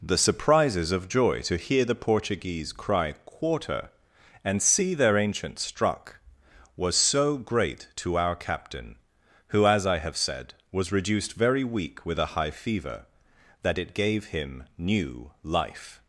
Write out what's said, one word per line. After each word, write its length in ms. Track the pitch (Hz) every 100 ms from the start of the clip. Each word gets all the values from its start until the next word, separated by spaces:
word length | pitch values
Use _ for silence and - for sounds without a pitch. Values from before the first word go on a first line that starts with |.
The 140 | - 92
surprises 720 | - 92 - 156 147 92 82
of 180 | 92 92
joy 340 | 127 113 62
to 160 | - 90
hear 260 | - 135
the 100 | 120
Portuguese 760 | 113 - 107 - 95 92 82 76
cry 400 | - - 98 78 - -
quarter, 640 | - 160 160 - 62 - _ _ _ - -
and 200 | 101 98
see 320 | - - 185
their 240 | 160 117 104
ancient 400 | 104 - 85 -
struck, 640 | - - 101 - - - - - _ - -
was 220 | - 87 -
so 400 | - 143 147 143
great 520 | 113 117 87 58 - -
to 200 | 90 85
our 180 | 87
captain, 640 | 87 - 78 - 67 58 55 _ _ _ _ _
who, 180 | 104 104
as 200 | 104 95
I 120 | 87
have 180 | 80 73
said, 380 | - 65 64 - _
was 180 | 92 90
reduced 440 | 98 92 104 -
very 300 | - 120 135
weak 420 | 127 113 80 - 85
with 120 | 80
a 140 | 76 85
high 140 | 78
fever, 520 | - 120 104 71 53 - _ _ _ _ _
that 160 | 92 87
it 140 | 85
gave 340 | - 104 107 -
him 380 | 82 69 65 64 -
new 540 | 87 107 71 60 64 _
life. 540 | 78 82 64 - - -